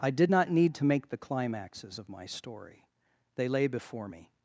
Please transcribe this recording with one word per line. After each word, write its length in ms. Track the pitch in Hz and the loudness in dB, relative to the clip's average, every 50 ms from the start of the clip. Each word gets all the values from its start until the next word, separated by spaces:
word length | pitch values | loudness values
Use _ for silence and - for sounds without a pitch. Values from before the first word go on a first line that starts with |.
| - | 0
I 60 | 135 | 0
did 220 | 135 127 - 175 | 4 4 4 6
not 200 | 190 185 175 - | 6 4 4 4
need 260 | 175 165 170 170 151 | 4 4 4 4 2
to 100 | - 143 | 2 2
make 240 | 143 143 139 - _ | 4 4 2 0 _
the 80 | - | -12
climaxes 800 | - - - 139 131 123 120 113 107 98 92 - - - 101 90 110 | -12 -8 -4 -4 -2 -2 -2 -4 -8 -10 -12 -16 -18 -18 -14 -14 -14
of 100 | 101 | -14
my 200 | 101 98 92 92 | -14 -16 -16 -14
story. 580 | 101 - - - 127 113 101 95 85 85 _ _ _ _ _ _ _ _ _ _ _ _ | -14 -14 -14 -12 -14 -16 -16 -16 -20 -20 _ _ _ _ _ _ _ _ _ _ _ _
They 140 | - 127 | -4 -2
lay 180 | 127 135 135 139 | 0 2 2 2
before 420 | 135 123 117 - - - 117 104 | 0 0 -4 -8 -8 -10 -10 -10
me. 240 | 101 87 82 82 _ _ _ | -10 -12 -16 -20 _ _ _